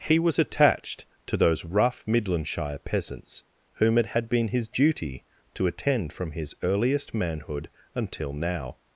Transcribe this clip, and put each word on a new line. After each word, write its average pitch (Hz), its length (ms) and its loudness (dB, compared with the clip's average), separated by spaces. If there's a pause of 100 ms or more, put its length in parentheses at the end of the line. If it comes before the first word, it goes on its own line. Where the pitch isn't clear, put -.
He 160 160 2
was 165 200 2
attached - 640 2 (220)
to - 100 -2
those 85 260 4
rough 104 420 0
Midlandshire 82 800 -2
peasants, - 600 -4 (300)
whom 113 240 4
it 117 100 2
had 117 200 -2
been 117 200 2
his 113 200 0
duty 120 580 0 (280)
to 95 140 0
attend 98 440 0
from 85 200 -6
his 78 320 -6
earliest 113 500 0
manhood 80 560 -4 (240)
until 82 400 -4
now. 78 440 -4 (180)